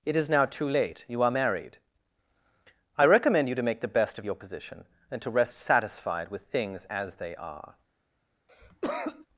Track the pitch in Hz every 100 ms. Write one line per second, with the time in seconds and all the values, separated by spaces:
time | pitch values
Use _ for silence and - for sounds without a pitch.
0 | - 156 143 147 135 - 147 143 98 80
1 | - 120 120 131 131 92 - - _ _
2 | _ _ _ _ _ _ _ _ _ -
3 | 147 214 285 175 131 123 120 113 117 117
4 | 107 - 101 95 95 85 - 82 - _
5 | _ 123 127 117 117 - - 127 110 -
6 | 101 85 87 101 _ 135 104 95 - 101
7 | 98 - 87 - 82 76 - _ _ _
8 | _ _ _ _ _ _ - _ 539 622
9 | 320 - -